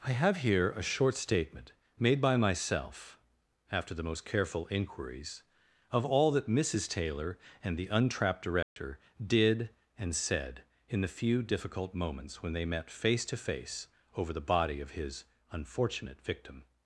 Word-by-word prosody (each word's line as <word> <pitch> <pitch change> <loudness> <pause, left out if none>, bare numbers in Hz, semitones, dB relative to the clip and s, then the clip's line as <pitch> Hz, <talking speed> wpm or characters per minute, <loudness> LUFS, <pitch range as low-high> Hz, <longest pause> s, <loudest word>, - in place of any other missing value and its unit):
I 130 - 0
have 185 +11 +4
here 100 - +4
a - - -7
short 130 -1 +3
statement 80 -2 -1 0.3
made 125 +4 +6
by 135 -2 +5
myself, 100 -7 0 0.5
after - - -2
the 85 0 -5
most 80 0 -6
careful 85 -5 -1
inquiries, 80 -7 -5 0.5
of 120 +3 +2
all 145 +3 +6
that 140 -2 +2
Missus 110 -2 +2
Taylor 80 +2 -3 0.3
and 90 -5 -2
the 90 +1 -4
untrapped 100 -4 +2
director 85 -6 -3 0.3
did 110 +1 +5 0.3
and 85 -6 -3
said 65 -3 -1 0.3
in 95 - 0
the 95 -5 -3
few 120 +1 +2
difficult 95 -3 -3
moments 80 -7 -6
when 85 -2 -4
they 85 0 -2
met 80 -1 -3
face 115 +1 +2
to - - -4
face - - -5 0.3
over - - -2
the - - -5
body 80 -2 +2
of 70 -1 -10
his 70 -1 -7 0.3
unfortunate - - -3
victim. - - -8
95 Hz, 155 wpm, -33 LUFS, 80-115 Hz, 0.5 s, made